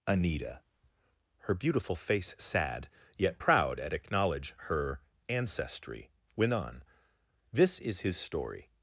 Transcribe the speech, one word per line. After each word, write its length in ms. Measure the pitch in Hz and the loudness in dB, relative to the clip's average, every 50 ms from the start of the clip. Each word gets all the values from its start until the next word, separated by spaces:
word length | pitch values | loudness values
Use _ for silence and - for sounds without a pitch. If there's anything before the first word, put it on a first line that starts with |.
| _ | _
Anita, 540 | - 98 92 87 87 78 67 60 58 62 - _ _ _ _ _ _ _ _ _ _ _ _ _ _ _ _ - | 2 2 4 2 2 0 0 -4 -6 -8 -12 _ _ _ _ _ _ _ _ _ _ _ _ _ _ _ _ -2
her 80 | - 98 | -2 -2
beautiful 420 | 90 - 160 147 123 - - 92 | 0 0 0 0 0 0 0 -6
face 400 | - - - 107 101 92 - - | -4 0 -2 0 0 0 -4 -4
sad, 520 | - - - - 95 78 67 58 64 64 - _ - - - _ | -2 -2 0 2 0 0 0 -4 -8 -10 -12 _ -20 -20 -20 _
yet 220 | - 95 - - | 0 0 0 0
proud 420 | - - - 160 110 76 65 62 62 | 0 4 6 6 6 4 2 -2 -4
at 140 | 65 80 | -4 -4
acknowledge 640 | 80 - - - 104 98 101 90 76 67 67 - - - - - | -4 -6 -4 -2 0 2 2 2 0 -2 -6 -10 -12 -14 -4 -2
her 320 | 85 76 71 69 67 - _ _ _ _ _ - | -2 0 0 -2 -4 -8 _ _ _ _ _ -4
ancestry, 800 | 120 123 123 - - - - - - - - - 57 53 - - _ _ _ _ _ | -4 -2 -2 -2 -2 -2 -4 -4 -6 -8 -8 -10 -12 -12 -14 -20 _ _ _ _ _
went 160 | - 110 120 | 2 2 4
on: 300 | 123 107 71 58 58 62 - _ _ _ _ _ _ _ _ _ _ _ _ _ | 4 0 -2 -4 -10 -14 -18 _ _ _ _ _ _ _ _ _ _ _ _ _
"This 260 | - 123 180 185 - - | 4 4 6 6 4 -2
is 220 | - 120 98 - | -2 -4 -4 0
his 160 | - 98 87 | 0 0 0
story. 540 | - - - - 78 65 55 50 50 - _ _ _ | 0 -2 -2 -4 -4 -4 -4 -8 -10 -14 _ _ _